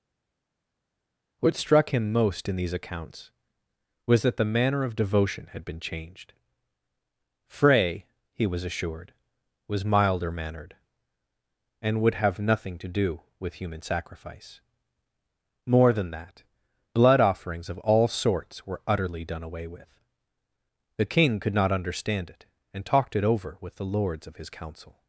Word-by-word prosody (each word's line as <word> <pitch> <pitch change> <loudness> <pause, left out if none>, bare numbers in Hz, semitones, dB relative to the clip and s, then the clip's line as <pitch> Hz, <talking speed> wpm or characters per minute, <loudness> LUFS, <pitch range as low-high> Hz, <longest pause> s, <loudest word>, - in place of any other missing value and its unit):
What - - +3
struck 150 -1 +4
him 110 -4 0
most 105 -5 0
in 95 - -3
these 90 -1 -4
accounts 85 -2 -9 0.7
was 120 0 +4
that 125 - +2
the 110 -1 0
manner 135 +4 +2
of 120 -4 -4
devotion 100 -2 0
had - - -11
been 80 - -10
changed. 80 +2 -10 1.1
Frey, 135 -12 +3 0.3
he 115 - 0
was 90 -2 -4
assured, 85 -1 -7 0.5
was 100 -1 -4
milder 95 -5 +2
mannered, 80 -2 -10 1.1
and 110 0 -1
would 115 0 +3
have 105 -2 0
nothing 105 -4 -1
to 90 - -10
do 95 -4 -2 0.2
with - - -7
human 80 -3 -10
sacrifice. 85 0 -8 1.1
More 125 -1 +7
than 100 -5 -4
that, 80 +1 -14 0.5
blood 125 +2 +7
offerings 90 -3 0
of 85 - -8
all 110 +2 +4
sorts - - -2
were - - -8
utterly 95 -5 -1
done 80 0 -8
away 85 0 -10
with. 85 +2 -17 1.0
The 110 - +1
king 130 -3 +3
could 110 0 -3
not 95 -2 +2
understand 90 0 -3
it, - - -24 0.3
and 100 0 -8
talked 135 -2 +1
it 105 - 0
over 110 -1 0
with - - -13
the 100 - -7
lords 95 -5 -3
of - - -16
his - - -13
council. - - -15
100 Hz, 145 wpm, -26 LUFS, 85-110 Hz, 1.1 s, More